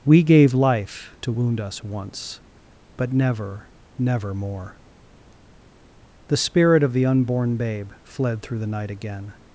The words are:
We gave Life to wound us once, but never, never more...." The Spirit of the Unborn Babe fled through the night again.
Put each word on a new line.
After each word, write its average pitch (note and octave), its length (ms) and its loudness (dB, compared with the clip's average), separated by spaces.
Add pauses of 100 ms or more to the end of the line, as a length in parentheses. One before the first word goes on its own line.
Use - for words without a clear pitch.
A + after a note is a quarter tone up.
We D#3 200 6
gave D3+ 300 8
Life B2+ 680 -2
to B2 100 -4
wound A#2 300 -2
us G2 220 -10
once, G2+ 580 -12 (560)
but B2+ 160 -4
never, A2 560 -2 (300)
never A#2+ 340 -2
more...." G2 440 -8 (1500)
The D3 80 2
Spirit E3 460 4
of C3 100 0
the B2+ 120 2
Unborn B2 520 0
Babe G#2+ 340 -6 (120)
fled A#2+ 380 -6
through A2+ 180 -8
the A2 80 -6
night G#2 240 -6
again. G2+ 420 -12 (220)